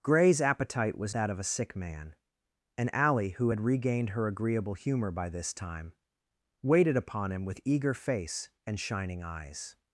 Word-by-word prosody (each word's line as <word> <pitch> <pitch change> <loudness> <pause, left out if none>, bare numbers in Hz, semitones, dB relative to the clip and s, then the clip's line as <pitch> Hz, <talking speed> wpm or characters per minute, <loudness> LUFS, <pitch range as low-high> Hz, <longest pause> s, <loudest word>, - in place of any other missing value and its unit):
Gray's 160 +2 +7
appetite 135 -5 +1
was 105 +1 -4
that 110 -1 0
of 100 -1 -4
a 95 - -1
sick 120 - -2
man, 80 -4 -9 0.6
and 120 0 0
Allie, 135 -9 +4
who 120 +6 +1
had 115 -2 +1
regained 120 -1 +1
her 110 0 -1
agreeable 105 0 -1
humor 120 -1 -1
by 90 0 -5
this 85 0 -4
time, 85 -4 -10 0.7
waited 155 +1 +6
upon 100 -5 -2
him 95 0 -5
with 95 - -7
eager 140 -1 +2
face 115 - -4 0.2
and 105 -2 -4
shining 90 -4 -4
eyes. 80 -3 -10
110 Hz, 170 wpm, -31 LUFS, 95-130 Hz, 0.7 s, Gray's